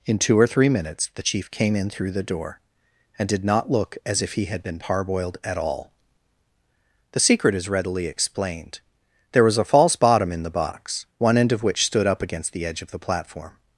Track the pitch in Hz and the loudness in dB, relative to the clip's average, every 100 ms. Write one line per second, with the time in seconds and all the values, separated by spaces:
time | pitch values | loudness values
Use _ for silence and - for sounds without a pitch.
0 | - 107 - 110 117 131 139 117 78 78 | -2 0 4 6 6 4 2 2 -4 -6
1 | - - - 101 - - 107 104 98 - | -8 -4 -4 -4 -8 -2 0 0 -4 -4
2 | 95 95 95 87 80 - _ _ _ _ | -4 -4 -6 -6 -8 -14 _ _ _ _
3 | _ - 101 101 98 107 - 123 95 - | _ -6 -2 -2 2 0 2 -2 -2 -8
4 | - 101 95 - 92 98 95 82 - 95 | -6 -4 -4 -4 -4 -6 -8 -12 -4 -4
5 | 95 95 90 90 - 87 80 69 - _ | -2 -4 -4 -8 -8 -4 -4 -6 -10 _
6 | _ _ _ _ _ _ _ _ _ _ | _ _ _ _ _ _ _ _ _ _
7 | _ - - 240 127 98 90 98 92 92 | _ -2 2 4 4 0 -2 -2 -2 -4
8 | 85 - - - 95 82 78 - _ _ | -4 -6 -6 -4 -6 -6 -14 -20 _ _
9 | _ _ _ 131 113 110 104 143 165 - | _ _ _ 4 4 4 4 6 6 4
10 | 120 113 92 85 82 85 78 - - - | 4 4 2 -4 -4 -4 -4 -6 -12 -12
11 | - _ 113 120 120 113 110 - - 113 | -12 _ 2 4 4 2 -2 -2 0 2
12 | 98 92 92 82 - 92 85 82 85 90 | 0 0 -4 -6 -8 -6 -6 -8 -10 -12
13 | - 90 78 78 78 _ _ | -4 -4 -6 -14 -16 _ _